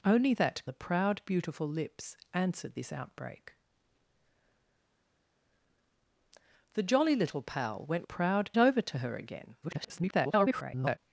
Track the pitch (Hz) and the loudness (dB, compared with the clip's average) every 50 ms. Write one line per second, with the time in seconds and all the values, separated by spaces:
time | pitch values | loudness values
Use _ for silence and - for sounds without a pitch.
0 | - 196 214 240 254 277 240 - 165 131 - - - - 131 _ - - 175 175 | 6 6 6 6 6 4 4 4 2 2 2 -4 -10 -10 -12 _ -4 0 0 2
1 | 190 202 208 - _ - 190 175 165 170 143 - 160 147 151 160 151 - _ - | 2 2 0 -2 _ -2 -2 0 0 -2 -4 -4 -4 -4 -2 -4 -4 -6 _ -14
2 | - - - _ - _ - 180 185 185 175 - - 117 - 123 123 - 147 135 | -16 -16 -16 _ -20 _ -2 0 0 0 -2 -4 -10 -10 -10 -10 -10 -8 -8 -10
3 | 135 - _ - - 123 - - _ - - _ _ _ _ _ _ _ _ _ | -10 -12 _ -12 -12 -12 -12 -16 _ -20 -20 _ _ _ _ _ _ _ _ _
4 | _ _ _ _ _ _ _ _ _ _ _ _ _ _ _ _ _ _ _ _ | _ _ _ _ _ _ _ _ _ _ _ _ _ _ _ _ _ _ _ _
5 | _ _ _ _ _ _ _ _ _ _ _ _ _ _ _ _ _ _ _ _ | _ _ _ _ _ _ _ _ _ _ _ _ _ _ _ _ _ _ _ _
6 | _ _ _ _ _ _ - - _ _ _ _ _ _ _ 214 190 180 247 269 | _ _ _ _ _ _ -20 -20 _ _ _ _ _ _ _ -4 0 2 4 4
7 | 311 320 294 240 175 - - 147 123 - - 143 123 110 107 92 - 143 160 175 | 4 4 4 2 2 0 -2 -8 -8 -6 -4 -4 -4 -4 -4 -8 -6 -4 -4 -4
8 | - - - - 175 180 196 202 202 - - 226 233 262 262 254 - - - 131 | -4 -8 -4 -2 0 2 2 0 0 2 4 6 6 6 6 2 -2 -2 -4 -4
9 | 131 120 113 113 123 117 - - - - 113 _ - - - 151 - - - - | -4 -4 -6 -8 -10 -12 -12 -12 -14 -16 -20 _ -10 -8 -8 -8 -10 -10 -6 -4
10 | 170 190 - 190 131 135 - 208 202 262 254 - - 131 - 127 135 139 120 - | -4 0 0 0 0 2 4 4 4 4 2 -2 -6 -6 -6 -2 0 0 -2 -2
11 | _ _ | _ _